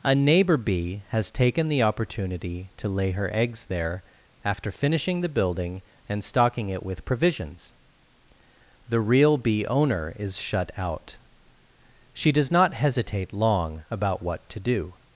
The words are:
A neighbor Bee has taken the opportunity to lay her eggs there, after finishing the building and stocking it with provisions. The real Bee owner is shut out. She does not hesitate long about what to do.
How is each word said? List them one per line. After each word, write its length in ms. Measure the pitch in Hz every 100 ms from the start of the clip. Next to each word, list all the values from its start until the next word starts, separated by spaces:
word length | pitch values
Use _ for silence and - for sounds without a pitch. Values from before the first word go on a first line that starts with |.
A 120 | 139
neighbor 420 | 139 139 170 180 151
Bee 460 | 107 90 87 98 -
has 200 | 113 107
taken 380 | - 123 143 160
the 160 | 143
opportunity 840 | 110 107 110 - 92 90 87 87 92 -
to 120 | 104
lay 220 | 95 95
her 180 | 92 95
eggs 320 | 104 120 113
there, 380 | - 87 82 90 - _ _ _
after 280 | 101 98 104
finishing 500 | - 143 160 - 180
the 80 | 175
building 520 | 135 92 87 90 92 - _ -
and 140 | 104
stocking 460 | - 127 120 - 101
it 140 | 95
with 220 | 95 92
provisions. 720 | - 123 175 - 76 85 - _ _ _ _ _ _ _ _ _ _ _ -
The 100 | 117
real 380 | 107 127 151 147
Bee 280 | 117 107 -
owner 460 | 135 147 92 78 -
is 240 | 101 92
shut 300 | - 101 90 -
out. 400 | 90 80 - - - _ _ _ _ _ _ _ _
She 180 | - 156
does 200 | 143 135
not 220 | 175 185
hesitate 580 | 120 143 127 - 101 92
long 520 | 101 110 98 82 78 -
about 320 | 104 98 92
what 260 | 87 80 _
to 100 | 107
do. 360 | 104 117 82 - _